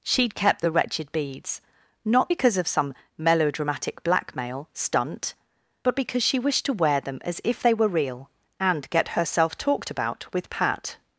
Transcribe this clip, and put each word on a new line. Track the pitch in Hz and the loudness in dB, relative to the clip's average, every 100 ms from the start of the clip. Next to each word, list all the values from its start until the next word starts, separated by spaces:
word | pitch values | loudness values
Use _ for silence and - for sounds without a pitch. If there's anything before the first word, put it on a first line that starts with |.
She'd | - - 240 | 0 0 0
kept | - 208 - | 2 2 2
the | 170 | 2
wretched | 160 - - 147 | 2 0 -4 -4
beads, | 160 143 135 - - _ _ _ _ | -4 -4 -8 -10 -12 _ _ _ _
not | 214 247 - | 2 2 2
because | 339 247 185 | 2 4 2
of | 170 | 0
some | - 143 - _ - | 0 -2 -6 _ 0
melodramatic | 160 165 151 143 147 143 - - | 2 4 4 0 -4 -2 -6 -4
blackmail | 170 180 - - 123 131 156 | 0 0 0 -8 -6 -8 -10
"stunt," | - - 131 127 190 - - _ _ _ _ | -10 -2 0 -2 -6 -10 -12 _ _ _ _
but | 254 | -2
because | 254 262 254 | 0 -2 -2
she | - 254 | -2 0
wished | 262 - - | 0 -2 -2
to | |
wear | 214 156 143 | 2 2 2
them | 139 131 | -2 -6
as | - 170 | -8 -4
if | - - | -4 2
they | 240 | 2
were | 220 214 | 4 2
real, | 175 139 123 135 _ _ _ | 2 -2 -6 -14 _ _ _
and | 190 165 - | 0 0 0
get | 165 - | 0 0
herself | - 170 - 165 - | -2 0 2 2 0
talked | - 285 - | -2 -2 -2
about | - 117 - - | -4 -4 -6 -6
with | 180 - | -6 -6
Pat. | - 160 - - - _ | -2 -2 -2 -8 -16 _